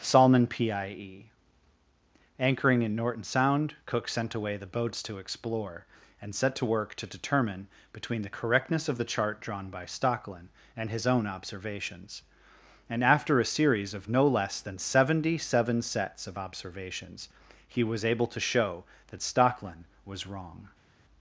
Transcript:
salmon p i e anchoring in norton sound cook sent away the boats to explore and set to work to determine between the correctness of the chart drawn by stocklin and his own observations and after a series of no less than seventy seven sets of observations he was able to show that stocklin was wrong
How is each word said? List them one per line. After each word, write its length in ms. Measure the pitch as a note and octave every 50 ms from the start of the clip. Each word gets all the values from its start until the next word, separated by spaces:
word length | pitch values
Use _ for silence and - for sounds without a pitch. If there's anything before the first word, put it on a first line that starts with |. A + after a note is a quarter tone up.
| -
salmon 440 | - - C3 C3 B2+ B2+ B2 A#2+
p 240 | A#2+ - - A#2 A2+
i 160 | G#2 G2+ G2
e 380 | G2 G2+ E2+ G2+ F#2+ F#2+ F#2+ G#2 A2+ _ _ _ _ _ _ _ _ _ _ _ _ _ _ _ _ _ _ _ _ _ -
anchoring 420 | C3 C3 C3+ - - C3 B2+ A#2+
in 140 | A#2 A2 G#2+
norton 260 | A2+ A#2 A#2+ A#2 A#2
sound 540 | A2+ - - C3 C3 C#3 C#3 C#3+ D#3 D3 - - _
cook 240 | - - A#2 - -
sent 240 | - A#2+ A2+ A2 -
away 240 | A2+ G#2 G#2 G#2
the 80 | G2 G2
boats 380 | F2+ - A#2+ A#2 A2+ G2+ - -
to 160 | - G#2 G2
explore 640 | F#2 - - - - A#2 A2+ A2+ G#2+ F#2 E2+ E2 - _ - - - _ _ _
and 140 | - G#2 G#2
set 220 | - C3 C3+ B2+
to 100 | - C3
work 300 | G#2+ A2+ A2 G#2 - -
to 100 | - -
determine 640 | G2 - - - - C#3+ C#3 B2 G#2+ F#2+ F#2 G2 - - - - _ -
between 300 | A2 - - A#2+ A2 G2+
the 120 | G2 -
correctness 540 | - - A2+ A#2 C3 - - D#3+ D#3 D#3 -
of 80 | C3
the 80 | A#2 A#2
chart 380 | - - - G#2+ G#2+ G#2+ -
drawn 280 | - - G#2+ G2 F#2+ F#2+
by 140 | F#2 F2+ F2+
stocklin 680 | - - - - B2+ A#2+ A2+ - G#2 F#2 F2 E2+ - _ - - _ _
and 120 | A#2 A2+ G#2+
his 160 | A2 A2+ G#2
own 220 | B2+ B2+ B2 G#2+
observations 960 | G#2 F#2+ F#2 - - G#2+ G2 F#2+ A2 G#2 G2+ - - - E2+ F#2 G2+ - - _ _ _ _ _ - - - - - - - _ -
and 140 | A#2 A#2 B2
after 380 | B2 D3 D3 - - D3 B2
a 140 | A2 - -
series 380 | - D3+ D3 A#2+ G#2 G2+ G2 G2+
of 140 | G2+ F#2+
no 180 | G#2 A#2 C3 C#3+
less 360 | D3 B2+ G#2+ G2 F#2+ - -
than 160 | - G#2 F#2+
seventy 600 | F#2 - - - C3+ C3+ C3+ D#3+ D#3+ D3+ D#3+ E3
seven 440 | D3 - - - A#2+ A2+ A#2+ A#2 A#2
sets 460 | A2+ - - A2 F#2+ - - - -
of 120 | G#2 F2
observations 920 | G2 F#2+ F#2 - - - F#2 F2 G2 F#2 F#2 - - - E2+ F2+ - - - _ - - - - - -
he 160 | _ - B2 A#2
was 220 | G#2+ A#2 G#2+ G2+
able 220 | A2+ A#2 A2+ A#2+
to 120 | A2 - -
show 440 | - - - B2 A2 G2 F2 F2 - _ - - _ -
that 120 | - G2
stocklin 640 | - - - C3 B2 B2 A#2+ - G#2 F#2 E2 E2 E2+ _ _ _ _
was 220 | G2 G2 F#2 F#2
wrong 420 | G2 G2+ F#2+ F2+ E2+ E2 F2+ F#2 G2 _ _ _ _ _ _ _ _ _ _